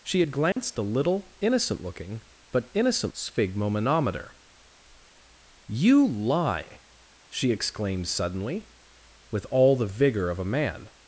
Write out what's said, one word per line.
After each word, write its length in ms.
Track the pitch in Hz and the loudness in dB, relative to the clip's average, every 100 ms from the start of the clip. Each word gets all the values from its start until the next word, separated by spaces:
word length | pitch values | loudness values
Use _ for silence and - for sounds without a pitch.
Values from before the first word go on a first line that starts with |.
She 180 | - 185 | 0 0
had 120 | 156 | 0
glanced 440 | 139 160 226 - - | 2 0 0 -4 -4
the 80 | |
little 480 | 101 120 156 196 - - | -2 0 0 -2 -6 -4
innocent 420 | 208 254 - 78 | 0 0 0 -4
looking 420 | 87 - 90 110 - - - | -6 -10 -12 -12 -14 -20 -4
but 220 | 127 117 | -4 -2
innocent 420 | 196 254 - 92 | 0 0 0 -4
sphygmomanometer. 1200 | - - - 98 98 104 104 113 160 127 82 - - - - - - - - - - - - - - - | -6 -6 -2 0 0 -2 0 2 2 0 -4 -12 -20 -20 -20 -20 -20 -20 -20 -20 -20 -20 -20 -20 -20 -8
"You 400 | 110 196 277 269 | 0 4 6 4
lie!" 760 | 107 107 160 151 82 - - - - - - - | 2 0 0 0 -2 -8 -20 -20 -20 -20 -20 -14
she 220 | - 127 | -2 0
exclaimed 560 | 107 - - 101 92 87 | 0 -4 -4 -2 -2 -4
suddenly, 600 | - 90 95 107 190 - - - - - - - | -2 -2 -4 -6 -6 -10 -20 -20 -20 -20 -20 -6
with 140 | 107 - | -6 -2
all 260 | 127 131 135 | 4 6 6
the 120 | 104 | 0
vigor 420 | 101 139 110 87 | 2 2 4 -2
of 80 | 87 | -2
a 60 | |
man. 480 | 92 131 131 73 - - | -2 -2 -2 -6 -16 -20